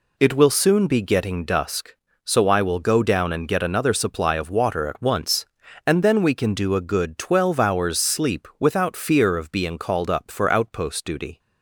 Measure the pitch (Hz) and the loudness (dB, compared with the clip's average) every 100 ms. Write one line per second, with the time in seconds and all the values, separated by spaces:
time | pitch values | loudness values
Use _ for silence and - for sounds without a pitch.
0 | _ _ 135 135 143 - 190 208 190 127 | _ _ 2 6 4 4 2 2 2 0
1 | 98 95 95 90 80 85 71 - - _ | 2 0 0 -6 0 -2 -2 -8 -10 _
2 | _ _ - 123 98 101 95 90 85 113 | _ _ -2 2 4 2 2 -2 2 2
3 | 113 95 87 82 82 95 87 98 131 107 | 2 0 0 -4 -4 -2 -2 0 0 -2
4 | 98 - 82 80 78 101 120 78 73 - | -4 -2 -2 -2 -2 -2 -2 -2 -6 -4
5 | 123 101 - - - _ - - - 170 | -4 -2 -2 -6 -6 _ -20 -8 0 2
6 | 202 220 165 135 113 98 98 95 90 98 | 4 4 2 0 -2 0 0 -2 0 -2
7 | 85 80 - 185 185 147 104 92 87 80 | -2 -6 -2 0 0 0 0 0 -2 -2
8 | - - 156 87 - _ 143 190 180 - | -2 -2 -2 -4 -10 _ 0 0 -4 -6
9 | - 151 104 85 76 101 87 82 - 90 | 0 2 2 0 -4 -4 -4 -6 -4 -2
10 | 85 80 - - 101 110 113 - 78 - | 0 -4 -4 -4 0 0 -2 -6 -6 -6
11 | - 76 71 80 _ _ | -8 -10 -10 -14 _ _